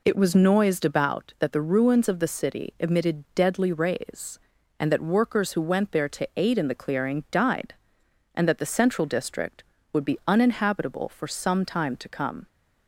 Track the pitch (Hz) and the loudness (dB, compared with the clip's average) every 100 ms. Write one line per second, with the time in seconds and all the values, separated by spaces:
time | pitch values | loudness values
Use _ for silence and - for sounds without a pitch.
0 | - 190 190 190 190 202 208 180 151 147 | 0 2 4 6 6 6 2 2 0 0
1 | 143 - - _ 151 151 156 202 240 247 | 0 -2 -10 _ -2 -2 0 2 4 4
2 | 226 180 165 - 139 - - _ 160 170 | 2 -2 -4 -2 -4 -4 -10 _ 0 0
3 | 170 151 - - 185 185 190 160 175 - | 0 -4 -6 0 2 2 -2 0 -2 -2
4 | - - - - _ _ _ _ 156 151 | -10 -14 -16 -16 _ _ _ _ 0 0
5 | 160 190 226 214 185 170 160 185 202 160 | 2 0 2 0 -2 -2 0 -2 0 -2
6 | 143 - - - 202 233 147 127 - 131 | -2 -6 -8 -2 0 0 -2 -4 -4 -4
7 | 131 143 - 175 247 - - - _ _ | -2 -4 -2 0 0 -2 -8 -18 _ _
8 | _ _ _ - 170 151 - - 247 - | _ _ _ 0 0 0 -2 2 2 2
9 | 156 117 - - 82 - _ _ _ 151 | -2 -2 -4 -8 -8 -10 _ _ _ -2
10 | 143 - - 208 247 220 208 208 - - | -2 -4 2 4 4 2 -2 0 -6 -6
11 | - - 151 - 185 185 185 175 147 123 | -10 -8 -10 -4 -2 0 -2 -2 -4 -6
12 | - - 139 76 - _ _ _ | -12 -6 -6 -6 -18 _ _ _